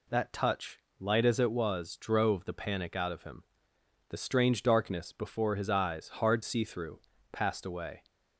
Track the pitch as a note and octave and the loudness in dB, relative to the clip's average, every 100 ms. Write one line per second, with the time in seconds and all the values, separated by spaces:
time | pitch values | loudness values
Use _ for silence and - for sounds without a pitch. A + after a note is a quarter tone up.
0 | _ B2 - - B2 - - - _ _ | _ -2 -2 -2 -2 -2 -8 -16 _ _
1 | F#2+ A2 A#2+ A#2+ A#2+ A#2+ A2 F#2 E2 - | 2 4 4 4 2 2 0 -2 -6 -12
2 | - A2 A2+ G2 - - - G2 F2 F#2+ | 2 4 4 2 -2 -8 -4 -4 -4 -2
3 | F2+ E2+ D#2+ A#1+ _ _ _ _ _ _ | -4 -4 -10 -16 _ _ _ _ _ _
4 | _ - - C3 B2 A#2+ B2+ A2+ - F2 | _ -10 0 2 4 4 4 2 2 -6
5 | - - - - A2 G2+ G2+ G2 F2+ D#2+ | -6 -10 -8 -2 0 0 0 0 0 -4
6 | - - A2 A#2 - A#2+ A2 - D#2+ - | -10 0 2 2 0 -2 -2 -4 -8 -10
7 | _ _ _ - G#2 - F#2+ F2 D#2+ - | _ _ _ -4 -2 -2 -8 -6 -8 -10
8 | _ _ _ | _ _ _